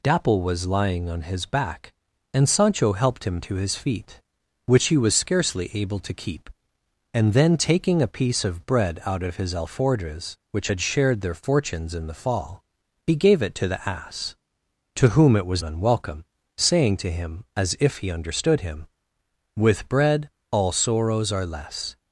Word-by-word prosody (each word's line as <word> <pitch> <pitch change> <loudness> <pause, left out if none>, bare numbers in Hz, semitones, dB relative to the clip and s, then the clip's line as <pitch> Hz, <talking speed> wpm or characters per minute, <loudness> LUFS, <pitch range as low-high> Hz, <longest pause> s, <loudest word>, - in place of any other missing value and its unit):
Dapple 135 - +3
was 90 0 -3
lying 90 -2 -1
on 85 0 -7
his 90 +1 -5
back, 95 - -4 0.4
and 135 +1 +4
Sancho 205 - +4
helped 130 +6 -1
him 90 -1 -4
to 100 - -7
his 95 +1 -2
feet, 95 - -6 0.5
which 125 +1 +5
he 165 - +4
was 110 -6 +3
scarcely 170 - +1
able 105 -1 -4
to - - -8
keep; - - -10 0.6
and 110 -3 +3
then 160 +6 +6
taking 170 +3 +2
a 135 - -1
piece 125 -2 0
of 90 -4 -5
bread 105 -10 0
out 95 -2 -3
of 90 -1 -6
his 95 -3 -4
alforjas 85 - -3 0.2
which - - -3
had 105 -3 -2
shared 130 - +2
their 90 -3 -5
fortunes 85 - -2
in 80 -1 -7
the 80 - -10
fall, 90 +4 -5 0.4
he 165 -1 +3
gave 200 +5 +6
it - - -3
to 95 - -2
the 95 0 -5
ass, - - -7 0.6
to 130 - +6
whom 145 -3 +7
it 100 -4 0
was 90 -2 -2
unwelcome, 85 -1 -2 0.3
saying 145 - +4
to 90 -1 -5
him 85 +3 -8
as 95 -3 0
if 145 -1 +2
he 95 - -5
understood 85 - 0
him, 80 -1 -10 0.7
"With 110 -1 +2
bread 150 +2 +2 0.2
all 100 -5 +1
sorrows 110 0 +1
are 95 -2 -2
less." 80 -3 -8
100 Hz, 175 wpm, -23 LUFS, 90-130 Hz, 0.7 s, whom